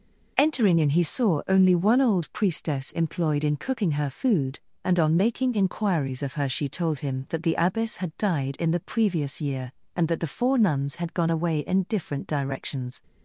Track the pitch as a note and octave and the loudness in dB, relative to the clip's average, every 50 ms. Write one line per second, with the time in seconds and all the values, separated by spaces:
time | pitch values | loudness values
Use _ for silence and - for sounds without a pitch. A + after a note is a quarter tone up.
0 | _ _ _ _ _ _ _ - D4 D#4 - - A3+ F#3+ E3+ E3 D#3 C#3+ C#3+ F3 | _ _ _ _ _ _ _ 0 0 0 2 2 4 4 4 4 4 2 2 2
1 | E3+ - - - B3 G#3 E3 C#3 - - F#3+ F#3+ F#3 F#3 F3+ E3+ F3+ G#3 A#3+ C4 | 0 0 0 0 2 2 2 0 0 2 2 4 4 4 4 4 2 2 2 4
2 | C#4 A#3+ G3+ F3+ E3+ - - - G#3+ F#3+ D#3+ - - E3 C#3+ C3+ C3+ - - E3 | 2 2 2 0 -2 -4 -4 -2 -2 0 -2 -2 -4 -4 -4 -2 -4 -6 -2 -2
3 | E3 D#3 - - E3+ D#3 D3+ D3 D3+ D3 D3+ - - - C4 - G#3+ E3 D3 C#3+ | -2 -2 -2 -2 0 0 0 0 0 0 -2 -2 -4 -6 -4 -2 0 0 0 0
4 | D3 C#3 - - - C4 A3 D#3 C3+ C3 C3+ - _ - - - _ F#3+ F3+ F3 | -2 -4 -4 -2 0 0 2 2 0 -2 -6 -10 _ -20 -20 -6 _ 0 2 2
5 | D#3+ D#3 D#3+ E3+ G3 A#3 - - C4 B3+ A3+ G#3 G3 F3+ - - G#3+ G3+ F3+ D#3+ | 2 2 4 4 2 0 0 0 -2 0 2 2 0 0 0 -2 0 0 2 0
6 | C#3 C3+ C3 B2+ C#3+ C3+ - C#3+ C#3+ C3+ - - D3 C#3 - - F3 E3 D#3 - | 0 -2 -2 -4 -4 -4 -2 -2 -2 -2 -2 -2 -4 -4 -2 -2 -2 -2 0 -2
7 | - C#3 C3 C3 C3+ _ - E3 D#3 E3+ D#3+ - E3+ F#3 - A3 A3+ A3+ - - | -2 -4 -4 -4 -4 _ -6 -2 0 0 0 2 0 0 0 -2 -4 -4 -4 -6
8 | F#3+ E3 _ - G#3+ G3 E3+ C#3+ C3+ C3+ C#3 - E3+ E3 D#3+ F3+ _ - - A#3 | -6 -6 _ -2 -2 0 0 0 0 -2 -2 -2 0 0 0 -2 _ -4 0 0
9 | A3+ G3+ F3 D#3+ D3 C#3+ - - D3+ C#3+ C3+ C3 B2+ C3 _ - - - _ - | 0 2 2 0 -2 -2 -4 -4 -4 -2 -2 -4 -6 -8 _ -18 -20 -8 _ -2
10 | E3+ D3+ E3 D#3+ E3 D3 - - A#3+ B3+ C4+ B3+ G#3+ F3 C#3+ C3+ C#3 C#3 - - | 0 0 0 -2 -2 -6 -4 -2 0 2 2 4 2 2 2 0 -2 -4 -4 -4
11 | F3 E3 _ - E3 E3 E3 D#3+ E3+ E3+ D#3+ D3+ - - F#3 F#3+ F#3 _ A3+ F#3+ | -6 -4 _ -2 0 0 0 0 0 0 0 -2 -2 0 0 0 0 _ -2 -4
12 | - - C#3+ C#3 - - D#3 C#3+ C3+ C3+ C#3 - - - - C3 B2+ B2+ - - | -2 -4 -6 -6 -4 -2 -2 -2 -2 -2 -4 -6 -6 -6 -4 -4 -4 -4 -8 -10
13 | _ - _ _ | _ -20 _ _